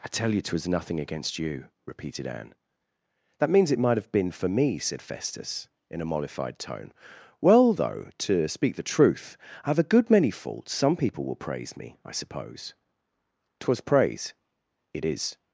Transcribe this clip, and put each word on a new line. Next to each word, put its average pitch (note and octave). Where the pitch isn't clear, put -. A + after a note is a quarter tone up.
'I -
tell A2
you G2+
'twas E2
nothing F2
against D2+
you,' D2+
repeated C#2
Anne. A#1+
'That D3
means F#3
it -
might B2
have G#2
been F#2
for F2+
me,' A2
said -
Festus, -
in E2+
a E2
mollified D2
tone. G#1+
'Well, A#3
though, G#1
to E2+
speak -
the F2
truth, -
I C#3+
have D3
a E3
good A3+
many F#3+
faults, -
some D3
people F#2+
will C2
praise B1+
me, -
I -
suppose. -
'Twas B2+
praise?' G#2
'It D#2
is.' -